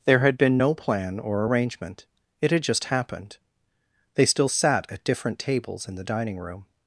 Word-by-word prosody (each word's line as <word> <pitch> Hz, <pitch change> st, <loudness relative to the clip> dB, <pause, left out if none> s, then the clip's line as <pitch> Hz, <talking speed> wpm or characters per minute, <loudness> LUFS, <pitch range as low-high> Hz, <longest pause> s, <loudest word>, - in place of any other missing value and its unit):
There 130 Hz, -1 st, +7 dB
had 135 Hz, 0 st, +4 dB
been 130 Hz, -2 st, +5 dB
no 130 Hz, +4 st, +4 dB
plan 95 Hz, -8 st, -4 dB
or 105 Hz, -1 st, -2 dB
arrangement; 120 Hz, -6 st, -2 dB, 0.3 s
it 150 Hz, +1 st, +1 dB
had 170 Hz, -1 st, +3 dB
just 115 Hz, -5 st, 0 dB
happened. 120 Hz, -7 st, -5 dB, 0.8 s
They -, -, +5 dB
still -, -, +4 dB
sat -, -, +2 dB
at -, -, -12 dB
different -, -, -3 dB
tables 125 Hz, -6 st, -4 dB
in 95 Hz, -, -11 dB
the 95 Hz, -, -11 dB
dining 110 Hz, -1 st, -4 dB
room. 90 Hz, +2 st, -12 dB
115 Hz, 185 wpm, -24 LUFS, 95-130 Hz, 0.8 s, There